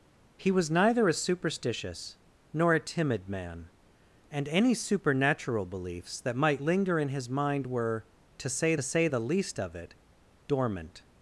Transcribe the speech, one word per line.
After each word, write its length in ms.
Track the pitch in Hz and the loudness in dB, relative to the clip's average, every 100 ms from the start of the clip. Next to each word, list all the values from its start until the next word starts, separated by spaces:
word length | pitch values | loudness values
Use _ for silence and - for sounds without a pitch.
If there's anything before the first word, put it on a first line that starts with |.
| _ _ _ _ | _ _ _ _
He 120 | 190 | 2
was 180 | 190 160 | 2 2
neither 360 | 165 208 240 202 | 4 4 6 4
a 60 | |
superstitious 1040 | 147 - 180 165 - 131 110 95 85 - - _ _ _ | 2 0 0 -2 -2 -4 -4 -6 -10 -14 -18 _ _ _
nor 200 | 151 170 | 0 4
a 60 | 160 | 4
timid 480 | - 175 151 110 95 | 0 -2 0 0 -2
man, 440 | 98 87 85 82 _ _ _ _ _ _ | -8 -8 -12 -14 _ _ _ _ _ _
and 180 | 143 143 | -6 -2
any 260 | 165 254 | 2 4
supernatural 920 | 226 - 202 151 131 139 156 - 113 90 | 2 0 2 2 4 2 2 -2 -2 -2
beliefs 520 | 95 90 87 - - | -6 -6 -8 -10 -6
that 120 | 131 | -4
might 280 | 120 156 135 | 0 0 2
linger 400 | 143 185 190 165 | 0 2 2 0
in 100 | 143 | 0
his 180 | 139 123 | -4 -4
mind 380 | 135 143 143 | -2 0 -2
were, 400 | 127 127 113 110 - _ _ - | -2 -2 0 -2 -6 _ _ -10
to 100 | 131 | -8
say 280 | - 160 160 | 0 0 0
say 280 | 131 165 165 | 0 2 2
the 120 | 127 | 0
least 400 | 117 185 185 - | 0 0 -2 -6
of 160 | 92 | -6
it, 200 | 85 85 - _ _ _ _ - | -8 -14 -20 _ _ _ _ -4
dormant. 580 | 139 127 92 82 - _ _ | 0 0 -2 -8 -16 _ _